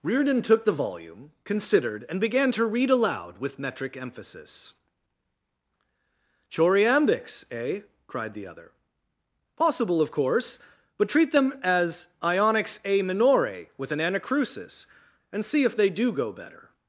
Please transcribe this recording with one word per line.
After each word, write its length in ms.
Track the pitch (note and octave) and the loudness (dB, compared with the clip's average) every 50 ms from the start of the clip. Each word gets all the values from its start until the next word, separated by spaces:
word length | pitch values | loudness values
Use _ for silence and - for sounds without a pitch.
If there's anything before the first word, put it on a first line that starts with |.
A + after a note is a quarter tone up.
| - | -2
Reardon 380 | D#3 A3+ C4+ C#4+ C#4 C4+ A#3+ | 0 0 2 2 2 2 0
took 240 | - - A3+ A3+ - | 4 4 4 4 4
the 60 | G#3+ | -2
volume, 600 | F3 C#3 B2+ G#2 F2+ E2+ E2 E2 E2 G2+ C3+ D3+ _ _ _ | 0 0 -2 -4 -4 -8 -14 -16 -18 -18 -20 -20 _ _ _
considered, 600 | - G3+ G#3+ - - G#3+ F3+ B2 A#2 G#2+ G#2+ A#2+ - | -4 -2 0 2 4 4 4 4 0 -6 -6 -8 -6
and 100 | E3+ F#3+ | -4 -2
began 320 | G3+ A3 A3 C4 C#4 C4 - | -2 0 2 2 2 2 2
to 120 | G#3+ A#3 | 0 -2
read 240 | A3 G#3 A#3+ C4 B3+ | 0 0 0 2 2
aloud 480 | C4 B3 A3+ F#3+ C3+ G2 F2 F2+ F2+ | 2 2 2 0 -2 -4 -10 -14 -10
with 220 | G2 B2+ C#3 - - | -8 -8 -8 -8 -6
metric 360 | C#3 C3 - - C3+ B2+ - | -8 -8 -6 -8 -10 -10 -8
emphasis. 800 | B2+ C3 B2 - - F#2 - - E2+ D2+ - - - - - _ _ _ _ _ _ _ _ _ _ _ _ _ _ _ _ _ _ _ _ _ _ _ _ _ _ _ _ _ _ _ _ _ _ _ _ | -10 -12 -12 -12 -14 -16 -16 -16 -16 -16 -14 -14 -14 -14 -16 _ _ _ _ _ _ _ _ _ _ _ _ _ _ _ _ _ _ _ _ _ _ _ _ _ _ _ _ _ _ _ _ _ _ _ _
'Choriambics, 960 | - - D#3+ F3+ F#3+ G3+ G#3 A3+ B3+ D4 D#4 A3+ D#3+ - - - - - - _ | 0 2 4 4 6 4 4 4 4 4 4 4 2 0 -2 -10 -10 -10 -10 _
eh?' 300 | B2 A#2 A#2 C3 E3 G#3 - _ _ _ _ | -8 -6 -4 -6 -6 -6 -10 _ _ _ _
cried 260 | - - B2+ A2+ A2 G#2 | -10 -8 -6 -6 -6 -8
the 140 | G#2 G2 | -10 -12
other. 240 | F2+ E2 E2+ E2 - _ _ _ _ _ _ _ _ _ _ _ _ _ _ _ _ _ | -12 -14 -18 -20 -20 _ _ _ _ _ _ _ _ _ _ _ _ _ _ _ _ _
'Possible, 440 | _ E4 E4 - - A#3+ F3+ F3 D#3+ | _ 0 0 2 0 0 0 2 2
of 80 | D#3 C#3+ | 2 0
course; 480 | - D3+ C3+ B2+ E3 B3 B3 - - - - - _ _ _ _ _ | 0 0 0 2 2 0 0 -2 -8 -10 -14 -20 _ _ _ _ _
but 100 | - G#3 | -2 -2
treat 240 | G3+ - D4+ E4 D#4+ | 2 4 4 4 4
them 220 | D#4 C#4+ C4+ C4 C#4+ - | 4 2 2 2 -2 -2
as 460 | - F#3 F3+ F3+ F3 E3+ D#3+ - - _ _ _ | 0 2 2 2 2 0 -2 -4 -6 _ _ _
Ionics 580 | - E3+ F3 F#3 G#3 A3 A3 A3 G#3 - - - - | -2 0 2 4 2 4 2 2 0 0 -2 -2 0
a 160 | G3+ G3 G3+ | 0 0 0
minore 640 | F#3+ F#3 F#3 G3 A3+ C4+ C4+ G#3 C#3+ A2 F#2+ F2+ E2 _ _ | 0 0 0 2 4 4 6 4 2 0 -4 -10 -14 _ _
with 140 | - C3+ C3+ | -10 -6 -4
an 80 | D3+ D3+ | -2 -2
anacrusis, 840 | D#3+ F3 F#3+ F#3+ - - B3+ D4 C4+ - - G#2 F2+ - - - - _ - - _ _ _ _ _ _ | -2 -2 -2 -4 -2 -2 0 0 0 -2 -4 -10 -12 -12 -14 -14 -14 _ -20 -20 _ _ _ _ _ _
and 120 | - G#3 G#3+ | -6 -4 -2
see 200 | - D4 D4+ C4+ | 0 2 2 2
if 120 | A3+ - | 2 2
they 140 | G#3+ G#3 G3 | 2 2 2
do 220 | E3 F3+ A#3+ B3 | 2 2 0 0
go 200 | F3+ C3+ B2 A2 | 0 -2 -4 -4
better. 380 | F#2 F#2 F2+ F#2 - - - _ _ _ _ | -6 -10 -16 -18 -20 -20 -20 _ _ _ _